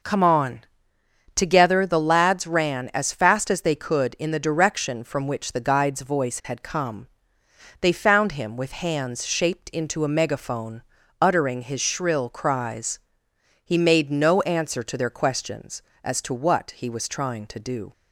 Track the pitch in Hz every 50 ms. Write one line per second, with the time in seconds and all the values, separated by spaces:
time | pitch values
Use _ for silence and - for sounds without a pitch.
0 | _ - 214 196 185 175 165 151 139 127 117 113 _ _ _ _ _ _ _ _
1 | _ _ _ _ _ - _ - 196 165 185 180 180 170 185 190 196 180 175 160
2 | 156 156 165 170 175 185 190 180 - 170 165 165 156 147 139 127 127 120 - -
3 | 143 - - _ 185 175 208 208 - - 196 - - 170 151 - - - 165 143
4 | 131 120 - _ 156 156 156 156 143 156 151 156 180 208 - - - - 123 113
5 | 117 - - 143 139 139 143 - - - - 123 117 - 135 139 143 143 139 -
6 | 135 127 147 143 131 123 - - - - 123 - - - - 156 139 120 110 98
7 | 120 _ _ _ _ _ _ _ _ _ _ _ - - - _ - 180 170 -
8 | - 208 202 208 214 202 147 139 113 107 113 120 131 - - - 180 170 160 147
9 | 131 123 120 120 - - - - 180 170 190 _ _ - - 165 160 147 - 160
10 | 151 147 147 156 160 156 147 131 - - 123 117 113 113 113 117 - _ _ _
11 | _ _ _ _ 165 185 190 175 147 131 123 123 120 120 143 127 - - - -
12 | 180 175 160 143 123 120 - - - 151 135 127 120 113 110 117 113 - - -
13 | _ _ _ _ _ _ _ _ _ _ _ _ _ _ 175 170 170 170 165 160
14 | 151 139 147 143 151 160 180 202 - 170 175 165 160 - - 131 113 - - 127
15 | 127 117 _ - - 135 123 - - - 104 110 - - - - _ _ _ _
16 | - - 131 - - - 135 120 139 170 165 117 - - - - 131 120 117 113
17 | - - - - 139 131 120 110 104 - - 110 107 127 127 117 95 - _ _
18 | _ _